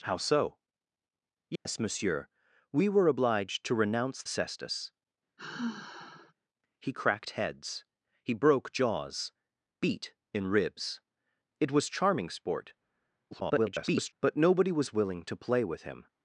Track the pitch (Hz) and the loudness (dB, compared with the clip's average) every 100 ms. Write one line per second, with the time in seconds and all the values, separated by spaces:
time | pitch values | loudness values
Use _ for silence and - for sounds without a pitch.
0 | - 90 - 147 95 _ _ _ _ _ | -2 -4 2 2 2 _ _ _ _ _
1 | _ _ _ _ _ - - - 107 - | _ _ _ _ _ -10 -8 -4 -4 -2
2 | 101 73 - _ _ _ _ 143 202 202 | -2 -2 -6 _ _ _ _ 0 4 6
3 | 170 123 123 107 95 - - 117 107 113 | 4 4 2 2 0 -6 -2 2 2 2
4 | 131 127 - - - - - - - _ | -2 -6 -6 -2 -2 -4 -8 -8 -8 _
5 | _ _ _ _ - - 233 214 - - | _ _ _ _ -14 -6 -6 -6 -14 -16
6 | - - - _ _ _ _ _ - 120 | -18 -20 -20 _ _ _ _ _ -8 0
7 | 120 104 - - 95 69 - - _ _ | 2 2 -4 -4 -4 -4 -12 -12 _ _
8 | _ _ - 113 151 135 - - 123 87 | _ _ -6 2 4 4 0 -2 0 0
9 | 71 - - _ _ _ _ _ 185 98 | -4 -10 -12 _ _ _ _ _ -2 -2
10 | - _ _ 104 95 104 80 - - - | -8 _ _ -4 2 2 2 -4 -10 -10
11 | _ _ _ _ _ _ 151 143 - - | _ _ _ _ _ _ 2 2 0 0
12 | 190 165 82 - 90 76 - - _ _ | 0 2 -4 -6 -4 -4 -6 -20 _ _
13 | _ _ _ - 90 - 107 - - 170 | _ _ _ -6 0 2 2 0 0 0
14 | - _ 143 151 165 185 185 156 135 107 | -2 _ 0 4 4 4 2 2 0 0
15 | 101 87 82 107 - 123 101 76 71 62 | -2 -4 -8 -8 0 0 2 -4 -8 -14
16 | - _ | -18 _